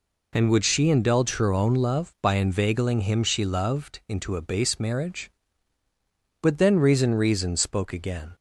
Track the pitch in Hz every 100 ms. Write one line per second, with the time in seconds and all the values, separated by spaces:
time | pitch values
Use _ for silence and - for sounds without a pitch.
0 | _ _ _ 113 113 113 - - 151 143
1 | 110 120 123 - 107 95 107 127 123 135
2 | 175 _ 104 98 95 92 104 113 123 120
3 | 101 110 113 - 98 90 101 139 - -
4 | - 98 - 90 80 92 123 - 110 120
5 | 170 - - _ _ _ _ _ _ _
6 | _ _ _ _ 160 147 190 196 139 139
7 | 127 110 110 101 90 87 - 104 95 87
8 | 92 85 80 85